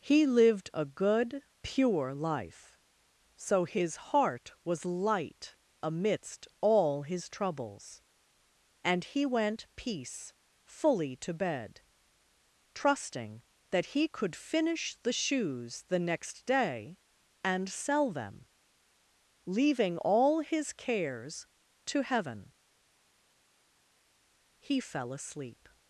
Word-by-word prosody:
He 300 Hz, +2 st, +7 dB
lived 230 Hz, -6 st, +6 dB
a 155 Hz, -, -1 dB
good, 220 Hz, -, +1 dB, 0.2 s
pure 215 Hz, -, +2 dB
life; 150 Hz, -, -5 dB, 0.6 s
so 190 Hz, -3 st, +2 dB
his 170 Hz, -4 st, -3 dB
heart 275 Hz, -, +2 dB
was 170 Hz, -3 st, -2 dB
light 180 Hz, -1 st, -2 dB, 0.3 s
amidst 175 Hz, +5 st, -2 dB
all 190 Hz, -9 st, +5 dB
his 180 Hz, +3 st, -6 dB
troubles, 130 Hz, -, -6 dB, 0.8 s
and 180 Hz, +1 st, +3 dB
he 285 Hz, -, 0 dB
went 225 Hz, -4 st, 0 dB
peace 170 Hz, -, -8 dB, 0.3 s
fully 185 Hz, -, +1 dB
to 175 Hz, -, -6 dB
bed, 175 Hz, 0 st, -4 dB, 0.9 s
trusting 125 Hz, -, -1 dB, 0.3 s
that 175 Hz, -3 st, 0 dB
he 300 Hz, +3 st, +3 dB
could 205 Hz, -, -4 dB
finish 325 Hz, 0 st, -1 dB
the 240 Hz, -, +1 dB
shoes 140 Hz, -, -1 dB
the 180 Hz, 0 st, +1 dB
next 170 Hz, -2 st, -4 dB
day 190 Hz, -, 0 dB, 0.4 s
and 190 Hz, 0 st, +1 dB
sell 285 Hz, +7 st, +1 dB
them. 120 Hz, -, -10 dB, 1.0 s
Leaving 230 Hz, -, +3 dB
all 260 Hz, -, +5 dB
his 310 Hz, -1 st, -2 dB
cares 160 Hz, -, -4 dB, 0.4 s
to 290 Hz, -, +1 dB
heaven, 220 Hz, -, -3 dB, 2.1 s
he 275 Hz, -3 st, -1 dB
fell 130 Hz, -, -7 dB
asleep. 135 Hz, -3 st, -11 dB
190 Hz, 100 wpm, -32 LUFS, 155-255 Hz, 2.1 s, He